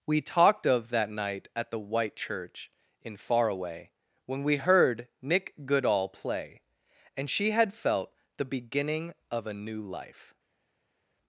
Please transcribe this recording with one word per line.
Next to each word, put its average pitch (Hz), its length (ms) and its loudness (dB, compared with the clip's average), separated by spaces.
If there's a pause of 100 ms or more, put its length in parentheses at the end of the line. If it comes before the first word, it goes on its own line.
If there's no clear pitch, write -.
We 156 120 2
talked - 460 4
of 123 240 2
that 110 220 0
night 101 440 -4
at 117 140 -4
the 113 100 -4
White 107 360 -2
Church - 560 -10 (320)
in 110 140 -12
Faraway 92 760 -2 (340)
when 139 180 -4
we 147 120 2
heard 139 520 4 (140)
Nick 170 320 -2 (100)
Goodall 123 460 2
play 95 520 -6 (540)
and 139 140 -6
she 214 220 0
had 214 200 2
felt 104 400 -2 (260)
the 139 80 -2
beginning 143 680 -4 (160)
of 117 160 -4
a 107 80 -6
new 107 280 -8
life. 90 520 -12 (960)